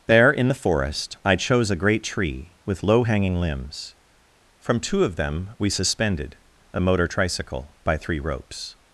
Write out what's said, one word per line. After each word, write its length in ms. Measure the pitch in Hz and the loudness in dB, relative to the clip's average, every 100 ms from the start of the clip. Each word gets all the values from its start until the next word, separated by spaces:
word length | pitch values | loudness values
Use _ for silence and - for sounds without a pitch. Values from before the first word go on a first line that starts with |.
| - | 6
There 240 | 113 123 | 6 6
in 180 | 147 123 | 4 0
the 60 | |
forest 640 | 127 104 76 69 - - - | 0 2 2 0 -6 -10 -4
I 120 | 98 92 | 0 2
chose 340 | - 123 110 | 2 2 2
a 60 | 87 | 0
great 280 | 98 110 | 2 0
tree 520 | - - 85 65 - _ - | -2 -4 -4 -4 -14 _ -6
with 180 | 95 | -2
low 200 | 113 113 | 4 4
hanging 360 | 117 107 95 90 | 4 2 2 0
limbs. 560 | 87 69 65 - - _ _ _ _ _ _ _ | -2 -4 -8 -14 -16 _ _ _ _ _ _ _
From 220 | - 120 | -2 -2
two 240 | - 196 | 0 0
of 120 | 160 82 | 0 0
them 340 | 73 78 92 - | -4 -4 -8 -4
we 120 | 104 | -2
suspended 680 | - 92 - 110 85 67 - _ _ _ | 0 -4 -2 -2 -2 -6 -12 _ _ _
a 60 | 101 | -2
motor 280 | 92 92 85 | 2 2 0
tricycle 680 | - 92 - - 65 67 _ | 0 -2 -4 -8 -10 -12 _
by 140 | - 80 | -4 -4
three 220 | - 80 | -4 -4
ropes. 560 | 76 65 - - - - _ | -4 -6 -10 -16 -16 -18 _